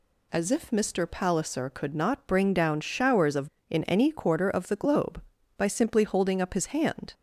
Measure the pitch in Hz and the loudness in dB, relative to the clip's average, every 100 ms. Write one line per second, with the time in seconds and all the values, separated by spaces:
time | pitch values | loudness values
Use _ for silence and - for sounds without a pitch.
0 | _ _ _ 170 170 294 - 214 214 - | _ _ _ -4 0 -2 0 -2 -2 -4
1 | 170 - 185 170 160 - 131 - 147 151 | -4 -2 0 0 -2 -6 -6 -6 -6 -2
2 | 175 277 - 185 196 180 160 151 - - | -2 -2 0 2 2 2 2 0 -4 0
3 | 262 233 147 139 143 _ _ 160 - 185 | 2 4 4 0 -6 _ _ -4 0 2
4 | 294 302 180 160 190 - 180 202 285 285 | 2 2 0 0 0 -2 -4 -2 0 0
5 | - - - _ _ - 202 - 226 220 | 0 -8 -18 _ _ -4 -4 0 2 2
6 | 214 190 190 190 185 185 - 294 294 - | 2 2 0 0 -2 -2 -2 0 0 -2
7 | - - | -14 -16